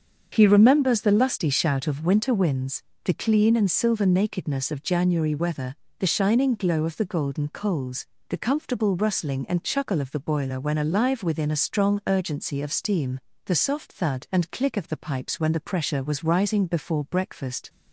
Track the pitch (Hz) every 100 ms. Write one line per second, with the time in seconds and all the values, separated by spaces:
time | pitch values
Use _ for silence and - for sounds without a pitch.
0 | _ _ _ - 208 202 226 294 262 233
1 | 214 208 254 - 151 - 156 135 151 143
2 | 160 208 269 214 170 131 131 - _ -
3 | - - - 214 214 233 202 - 233 214
4 | 196 180 214 - 151 135 - 143 - 175
5 | 180 170 156 147 170 151 127 - - _
6 | - - 196 233 269 226 180 160 160 -
7 | 190 170 139 143 147 - 208 165 127 127
8 | - - _ 170 226 294 - 240 214 180
9 | 214 - 147 131 - 175 - 277 277 170
10 | 135 143 147 151 135 131 147 156 151 190
11 | 254 262 175 156 151 151 - - 202 202
12 | - 190 185 143 - 139 147 - - 190
13 | 131 131 - - - 175 - 294 - -
14 | 160 131 - 185 170 - 262 - - -
15 | - 131 - - 160 160 - 180 - 139
16 | 139 147 160 175 202 214 180 170 - 156
17 | 143 180 185 - 131 - - _ _